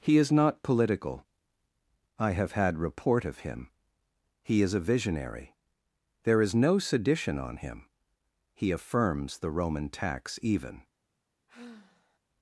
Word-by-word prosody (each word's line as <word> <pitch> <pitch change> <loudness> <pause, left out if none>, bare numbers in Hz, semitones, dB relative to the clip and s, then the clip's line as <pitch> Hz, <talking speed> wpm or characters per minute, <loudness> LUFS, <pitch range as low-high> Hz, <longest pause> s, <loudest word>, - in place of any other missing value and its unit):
"He 150 -1 +6
is 150 0 +4
not 150 -1 +4
political. 115 -6 0 0.9
I 110 -1 0
have 100 0 -2
had 95 -6 +1
report 120 +9 0
of - - -8
him. 60 0 -10 0.7
He 105 -2 +3
is 100 - 0
a 105 - +2
visionary. 85 - -3 0.7
There 110 -1 +5
is 105 0 +1
no 155 +12 +5
sedition 145 - 0
on 65 -3 -8
him. - - -13 0.7
He - - -1
affirms 75 - -1
the 80 - -5
Roman 75 -3 -3
tax - - -6
even." 105 -5 -3
105 Hz, 125 wpm, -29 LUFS, 80-120 Hz, 0.9 s, He